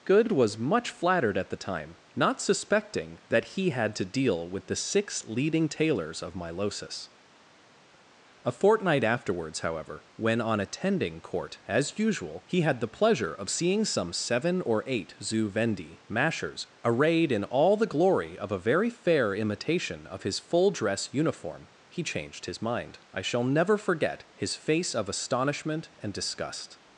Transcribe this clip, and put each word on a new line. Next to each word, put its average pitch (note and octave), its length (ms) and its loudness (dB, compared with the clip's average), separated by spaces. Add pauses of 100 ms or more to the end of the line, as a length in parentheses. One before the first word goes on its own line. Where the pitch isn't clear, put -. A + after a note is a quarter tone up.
Good A3 280 6
was A#2 260 4
much F3 320 0
flattered D#3+ 480 2
at F#2 140 -2
the F#2 60 -4
time, E2 400 -6 (180)
not F3 260 2
suspecting C3 880 -2
that A#2 240 2
he F#3+ 160 0
had A#2 280 0
to G#2 80 -2
deal F#2 440 0
with F#2+ 160 -6
the G2 100 -2
six - 500 -2
leading D#3 440 0
tailors G2+ 540 -2
of E2+ 100 -10
Milosis. F2+ 760 -6 (1300)
A B2+ 80 0
fortnight F#3 520 4
afterwards, F#2 560 -2
however, D#2+ 440 -6 (120)
when A2+ 260 2
on A2 180 0
attending G2 640 -2
court - 460 -6
as B2+ 320 0
usual F3+ 480 -2
he F3+ 140 2
had D3 180 0
the A2 80 -2
pleasure A#2+ 460 2
of G2 160 -8
seeing F#3+ 340 0
some F2+ 300 -2
seven E3+ 480 0
or G#2+ 260 2
eight A#2+ 340 -4
Zu A2 280 0
Vendi G2 580 -2
"mashers" G2+ 600 -2 (180)
arrayed D3 480 4
in G2+ 100 0
all D3+ 320 4
the G#3+ 160 -2
glory C#3 460 2
of G#2 160 -4
a F#2 120 -4
very E3+ 240 4
fair C#3 460 2
imitation G#2 720 -2
of - 160 -12
his G2 160 -2
full F#3 320 4
dress G2+ 420 -2
uniform, F2 540 -4 (220)
he F3 140 -6
changed D2 420 -6
his - 160 -8
mind. A2 380 -4 (140)
I F#2+ 80 -6
shall A#2+ 220 0
never D#3+ 340 4
forget D3+ 560 -2
his - 220 -4
face D#3+ 400 0
of G#2 140 -2
astonishment C#3+ 800 -2 (100)
and G#2 140 -6
disgust. - 680 -8 (180)